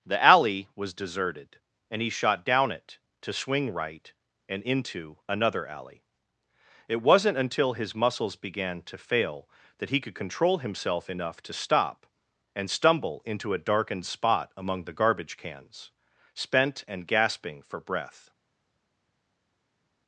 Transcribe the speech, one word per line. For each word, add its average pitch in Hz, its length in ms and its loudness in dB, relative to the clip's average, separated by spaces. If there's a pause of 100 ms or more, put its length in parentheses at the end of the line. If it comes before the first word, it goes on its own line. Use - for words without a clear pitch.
The 95 160 0
alley 120 540 8
was 101 200 -6
deserted, 90 640 -6 (340)
and 110 100 -6
he 117 80 -2
shot 101 340 0
down 127 280 2
it, - 260 -12 (240)
to - 100 -8
swing 135 400 -2
right, 80 400 -8 (380)
and 98 140 -6
into 104 560 -4 (100)
another 101 400 0
alley. 69 360 -14 (840)
It 113 140 -2
wasn't 180 360 6
until 131 360 2
his 107 200 -6
muscles 113 420 0
began 92 480 -6
to - 140 -14
fail 87 500 -2 (300)
that 95 120 -8
he 135 100 0
could 113 160 -10
control 165 440 0
himself 95 500 -4
enough 87 320 -6
to 85 120 -14
stop - 520 0 (500)
and 98 140 -4
stumble 123 560 2
into 107 260 -4
a 92 60 0
darkened 104 480 0
spot 104 500 0
among 95 300 -4
the 82 80 -10
garbage 110 420 2
cans, - 560 -16 (420)
spent 135 540 0
and 90 180 -10
gasping 98 560 0
for 87 200 -10
breath. 82 460 -6 (1800)